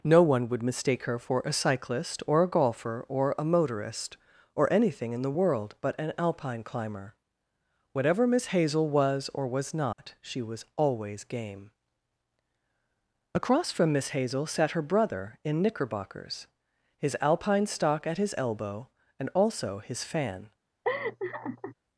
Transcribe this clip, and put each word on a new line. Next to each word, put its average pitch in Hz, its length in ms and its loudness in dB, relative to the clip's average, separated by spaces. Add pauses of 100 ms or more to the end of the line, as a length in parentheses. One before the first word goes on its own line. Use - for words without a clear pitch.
No 160 200 10
one 123 260 4
would 117 140 -2
mistake 123 400 0
her 120 160 -2
for 127 260 0
a 151 80 -2
cyclist - 720 -2
or 151 160 4
a 180 80 4
golfer 120 580 0
or 135 300 0
a 151 80 -2
motorist 123 720 0 (380)
or 151 180 4
anything 170 380 2
in 120 100 -4
the 139 160 -2
world 143 460 0
but - 180 -2
an 156 180 -4
Alpine 143 460 -2
climber; 107 520 -8 (760)
whatever 165 340 2
Miss 247 220 2
Hazel 156 420 2
was 139 440 2
or 139 120 -2
was 131 280 -4
not, 139 480 -4
she - 200 -8
was 110 220 -8 (140)
always 107 480 -2
game. 104 460 -10 (1600)
Across 262 380 2
from 165 180 2
Miss 139 180 0
Hazel 131 360 -2
sat 156 260 0
her 170 100 -2
brother 143 600 -2
in 151 180 0
knickerbockers, - 840 -4 (500)
his 143 220 -2
Alpine 202 460 2
stock 151 420 -2
at 170 100 -4
his 202 200 -2
elbow 107 500 -4 (320)
and 135 160 -4
also 147 440 0
his - 260 -8
fan. 110 440 -4 (1500)